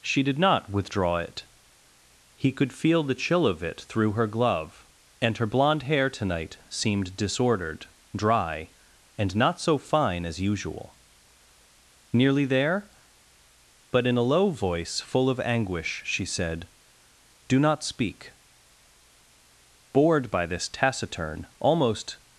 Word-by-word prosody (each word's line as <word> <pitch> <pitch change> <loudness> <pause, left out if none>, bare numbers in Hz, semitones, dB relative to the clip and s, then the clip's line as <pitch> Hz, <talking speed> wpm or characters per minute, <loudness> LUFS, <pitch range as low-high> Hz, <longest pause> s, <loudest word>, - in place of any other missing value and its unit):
She 140 - +2
did 140 +2 -1
not 185 - +4
withdraw 95 -3 -1
it. 85 - -7 0.9
He 135 - +1
could 135 -1 -1
feel 160 +4 +3
the 130 -3 -1
chill 165 +6 +2
of 90 - 0
it - - -6
through 110 -1 0
her 115 +2 +1
glove, 110 -8 -2 0.3
and 115 -3 +2
her 115 - 0
blonde 140 +7 +3
hair 135 -1 +2
tonight 95 -11 -5
seemed 100 -3 -2
disordered, 100 -5 -1 0.3
dry, 100 -8 0 0.4
and 100 -3 -2
not 145 +10 +3
so 160 -3 +3
fine 115 - 0
as 85 +2 -7
usual. 100 0 -4 1.1
"Nearly 135 +4 +4
there?" 150 +10 +1 1.0
But 125 -1 +3
in 125 0 +3
a 120 0 +2
low 180 +9 +4
voice 90 - -3
full 130 +1 +1
of 130 -1 -1
anguish 105 -9 -2
she - - -1
said, 85 0 -4 0.8
"Do 130 +1 +5
not 150 0 +3
speak." 125 - -5 1.6
Bored 145 -2 +4
by 85 - 0
this 85 0 -4
taciturn, 85 - -2
almost - - +1
120 Hz, 130 wpm, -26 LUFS, 95-140 Hz, 1.6 s, Do